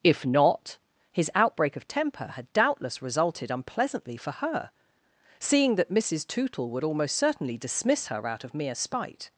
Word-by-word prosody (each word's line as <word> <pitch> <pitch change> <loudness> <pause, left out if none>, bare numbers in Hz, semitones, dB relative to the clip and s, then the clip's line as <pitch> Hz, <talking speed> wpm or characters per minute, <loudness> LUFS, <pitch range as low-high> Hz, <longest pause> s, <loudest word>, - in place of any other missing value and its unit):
If 160 -4 +5
not, 145 +3 +4 0.3
his 165 -3 0
outbreak 160 -10 +4
of - - -11
temper 290 -1 -3
had 125 0 -13
doubtless 275 - +2
resulted 140 0 -1
unpleasantly 135 - -3
for - - -7
her, 300 +3 -4 0.7
seeing 275 -5 +4
that 180 -2 +1
Missus 170 -7 +1
Tootle 160 - -3
would 130 +3 -4
almost 150 -2 0
certainly 165 - 0
dismiss 240 - 0
her 105 +1 -6
out 115 +1 -5
of 130 +1 -13
mere 140 -5 -4
spite. - - -4
155 Hz, 160 wpm, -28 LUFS, -, 0.7 s, If